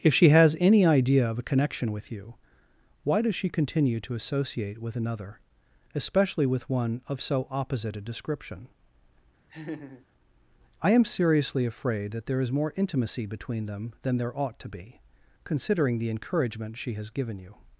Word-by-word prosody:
If 155 -5 +5
she 170 - +9
has 160 0 +8
any 195 +3 +7
idea 135 -6 +5
of 115 - -5
a 120 - -4
connection 135 -3 0
with 105 +2 -9
you, 110 +1 -11 0.7
why 175 +9 +2
does 230 -4 0
she 185 - -2
continue 145 -7 0
to 120 +3 -7
associate 115 -4 -4
with 115 +1 -8
another, 115 -4 -6 0.5
especially 190 -7 +2
with 130 -2 -2
one 120 -2 -2
of 140 -2 -5
so 135 -2 -1
opposite 130 -5 -4
a 105 - -8
description? 120 +7 -8 2.1
I 195 +7 +4
am 240 0 +7
seriously 150 - +2
afraid 110 -3 -4
that 115 -1 -7
there 130 -1 -1
is 125 -2 -1
more 150 +2 -1
intimacy 130 - -1
between 110 +2 -7
them 105 +3 -8
than 130 -2 -1
there 120 0 -4
ought 140 -5 -4
to - - -11
be, 105 +8 -16 0.4
considering 145 - 0
the 115 0 -3
encouragement 110 -3 -3
she 120 - -5
has 105 +1 -8
given 115 -5 -5
you. 95 +3 -17
125 Hz, 165 wpm, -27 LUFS, 115-150 Hz, 2.1 s, she